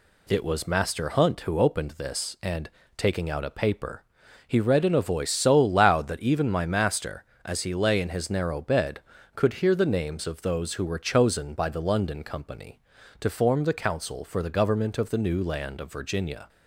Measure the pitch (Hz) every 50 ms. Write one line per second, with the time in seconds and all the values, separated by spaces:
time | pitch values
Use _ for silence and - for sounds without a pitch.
0 | _ _ _ _ _ - 101 - - 78 80 76 - - 87 92 98 - - -
1 | 80 73 - 131 156 175 151 - - 98 82 78 117 143 - - 78 71 71 -
2 | 80 65 - - - - - _ - 95 87 82 80 - _ _ _ _ _ -
3 | - 101 90 - 85 80 76 71 71 71 _ - - 107 101 - - 64 62 -
4 | _ _ _ _ _ - - - _ _ - 117 104 117 135 147 170 185 175 139
5 | - - 90 78 71 - - - - 131 135 151 135 104 90 95 104 101 85 80
6 | 73 67 82 - - 120 151 147 147 120 95 90 85 82 92 101 110 101 - -
7 | - - 50 - _ _ _ _ _ - 90 - - 92 90 90 104 107 107 98
8 | 90 85 90 90 82 - 98 95 90 85 76 73 - - 131 131 85 71 76 -
9 | _ _ - - - _ _ - - 123 - - 185 185 190 180 190 156 104 90
10 | 78 76 80 78 - 85 80 - - 95 87 85 85 85 - - 95 80 82 80
11 | - - - 123 123 117 90 - 73 73 73 - 82 80 76 82 80 92 104 107
12 | 101 80 73 73 76 - - 82 71 - - 50 50 - - _ _ _ _ -
13 | - - - - - 107 - - 117 120 131 147 151 160 156 - - 104 85 -
14 | - - 67 64 73 - - 95 82 82 78 95 107 101 110 107 110 110 107 -
15 | 113 - - 110 107 92 85 92 95 85 76 73 69 67 67 67 71 - - 76
16 | 71 - - 98 95 78 67 - - - _ _ _